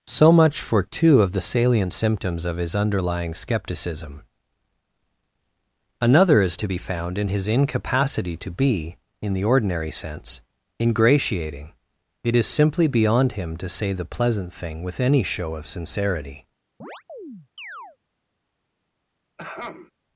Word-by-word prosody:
So 155 Hz, +1 st, +6 dB
much 160 Hz, -3 st, +5 dB
for 105 Hz, -4 st, -1 dB
two 145 Hz, -, +4 dB
of 95 Hz, -3 st, 0 dB
the 95 Hz, -, -3 dB
salient 120 Hz, -4 st, +2 dB
symptoms 90 Hz, -6 st, 0 dB
of 85 Hz, 0 st, -5 dB
his 85 Hz, -1 st, -3 dB
underlying 90 Hz, -5 st, -2 dB
skepticism. 75 Hz, -3 st, -3 dB, 1.8 s
Another 135 Hz, -, +5 dB
is 90 Hz, -3 st, +1 dB
to 105 Hz, -, -4 dB
be 95 Hz, -3 st, -4 dB
found 90 Hz, 0 st, -7 dB
in 105 Hz, -2 st, -3 dB
his 100 Hz, 0 st, -2 dB
incapacity 130 Hz, -, -1 dB
to 90 Hz, -, -10 dB
be, 90 Hz, -, -2 dB, 0.3 s
in 105 Hz, -2 st, -4 dB
the 95 Hz, 0 st, -3 dB
ordinary 100 Hz, -10 st, 0 dB
sense, -, -, -3 dB, 0.4 s
ingratiating; 110 Hz, -, 0 dB, 0.5 s
it 120 Hz, 0 st, 0 dB
is 120 Hz, -, +4 dB
simply 155 Hz, +2 st, +5 dB
beyond 120 Hz, +1 st, +1 dB
him 85 Hz, -5 st, -8 dB
to 90 Hz, +1 st, -7 dB
say 100 Hz, +1 st, +1 dB
the 90 Hz, -1 st, -7 dB
pleasant 105 Hz, -7 st, -3 dB
thing 85 Hz, -1 st, -10 dB
with 90 Hz, +5 st, -8 dB
any 130 Hz, +1 st, +2 dB
show 85 Hz, -4 st, -4 dB
of 80 Hz, 0 st, -11 dB
sincerity. 85 Hz, -5 st, -2 dB
100 Hz, 125 wpm, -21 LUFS, 85-120 Hz, 1.8 s, So